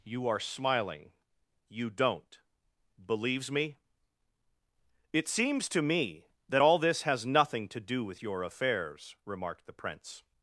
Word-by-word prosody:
You 120 +3 -5
are - - +1
smiling. 115 - -1 0.6
You 115 +2 -5
don't 110 - -1 0.6
believes 125 +6 -1
me?" 145 0 -1 1.4
"It 160 0 +2
seems 265 +4 +2
to 175 - +2
me 150 - 0 0.2
that 135 +1 +6
all 160 +5 +9
this 165 0 +2
has 135 -7 +1
nothing 130 -6 +3
to - - -8
do 125 +3 -3
with 95 0 -10
your 95 -4 -4
affairs," 90 - -3
remarked 90 -5 -8
the - - -17
prince. - - -10
125 Hz, 140 wpm, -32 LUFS, 105-150 Hz, 1.4 s, all